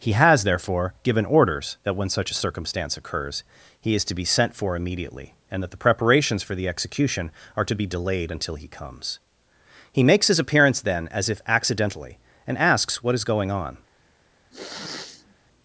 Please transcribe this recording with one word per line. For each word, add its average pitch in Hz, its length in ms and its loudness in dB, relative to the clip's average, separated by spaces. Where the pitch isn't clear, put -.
He 113 120 0
has, 147 280 6
therefore, 90 640 0
given 110 240 2
orders 92 560 2
that 98 120 -2
when 95 140 -2
such - 220 -4
a - 100 -6
circumstance 85 560 -6
occurs, 71 460 -8
he 113 140 -2
is 101 120 0
to 95 100 -4
be 90 100 -4
sent - 300 0
for 95 200 -4
immediately, 87 600 -8
and 95 100 -4
that 90 80 -8
the - 160 -18
preparations 117 560 4
for - 140 -8
the 92 120 -4
execution 90 640 -4
are 104 100 0
to 113 100 -2
be 101 100 -2
delayed 90 460 -4
until 82 240 -6
he 76 120 -14
comes. - 520 -14
He 135 100 2
makes 165 240 6
his 175 140 2
appearance 143 420 4
then 85 280 -2
as 101 200 -2
if 104 180 -2
accidentally, 104 680 -2
and 131 100 -4
asks 147 460 0
what 123 100 2
is 117 100 -2
going 104 280 0
on. 78 260 -4